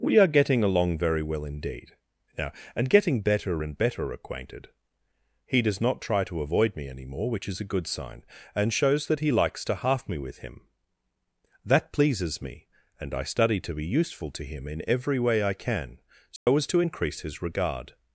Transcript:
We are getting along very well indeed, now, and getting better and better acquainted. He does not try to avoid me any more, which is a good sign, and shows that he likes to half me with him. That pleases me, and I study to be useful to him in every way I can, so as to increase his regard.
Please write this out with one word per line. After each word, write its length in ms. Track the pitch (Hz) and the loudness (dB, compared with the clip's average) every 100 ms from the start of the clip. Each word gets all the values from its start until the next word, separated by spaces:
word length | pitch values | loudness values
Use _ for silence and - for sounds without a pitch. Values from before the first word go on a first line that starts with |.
We 160 | - 220 | 6 6
are 200 | 185 147 | 8 6
getting 260 | 139 127 | 4 4
along 340 | 104 90 87 82 | 4 4 4 2
very 240 | 82 80 | 2 0
well 240 | 78 78 | 0 -4
indeed, 460 | 73 73 71 62 - _ _ _ _ | -4 -6 -6 -8 -12 _ _ _ _
now, 160 | - 71 - - | -8 -8 -8 -10
and 140 | - 131 | -4 4
getting 320 | 202 185 123 | 4 4 0
better 420 | 104 104 - 82 | 2 0 0 -2
and 160 | 76 73 | -4 0
better 360 | 120 - 71 | 0 0 -6
acquainted. 560 | 62 - 64 64 - - _ _ _ _ _ _ _ | -6 -8 -10 -10 -14 -16 _ _ _ _ _ _ _
He 160 | _ 127 | _ 2
does 200 | 110 98 | 2 2
not 200 | 117 - | -2 -2
try 220 | - 104 | -2 -2
to 160 | 95 82 | 0 -4
avoid 360 | 73 90 113 78 | 0 2 2 0
me 100 | 69 | -10
any 180 | 65 | -10
more, 240 | 65 69 117 | -8 -6 -4
which 200 | 110 - | -4 -6
is 100 | 90 | -8
a 140 | 101 | -2
good 120 | 95 | -4
sign, 380 | 82 - 64 57 _ - - | -2 -8 -8 -12 _ -20 -6
and 180 | 107 107 | 0 0
shows 340 | - 139 147 - | 2 2 2 0
that 120 | 156 | 0
he 140 | 151 | 2
likes 340 | 113 85 - - | 2 2 -2 -6
to 100 | 98 | -2
half 320 | 127 135 - | 0 -2 -2
me 120 | 82 | -6
with 180 | 67 - | -6 -10
him. 240 | 62 60 _ _ _ _ _ _ _ _ _ _ 98 | -16 -16 _ _ _ _ _ _ _ _ _ _ 2
That 260 | 143 - | 2 2
pleases 520 | - 147 104 85 - | 2 4 4 -2 -4
me, 240 | 67 60 _ _ _ _ | -8 -10 _ _ _ _
and 120 | 71 | -6
I 120 | 65 | -4
study 360 | 69 - 113 101 | -2 2 2 2
to 120 | - | -2
be 120 | 76 80 | -4 0
useful 440 | 131 170 - 76 | 0 -2 -4 -8
to 120 | - | -8
him 240 | 71 73 69 | -10 -8 -8
in 160 | 78 - | -6 -2
every 320 | 127 135 135 | 0 0 0
way 260 | 120 113 | 2 2
I 100 | 101 | 0
can, 440 | 98 - 104 64 62 _ - _ | -2 -4 -4 -4 -14 _ -20 _
so 280 | - - 143 | -2 2 2
as 100 | - | 2
to 140 | 170 | 0
increase 420 | 175 - 80 - | 0 -2 -4 -4
his 200 | 80 - | -10 -6
regard. 520 | 85 98 87 65 65 _ _ | -6 -2 -2 -4 -12 _ _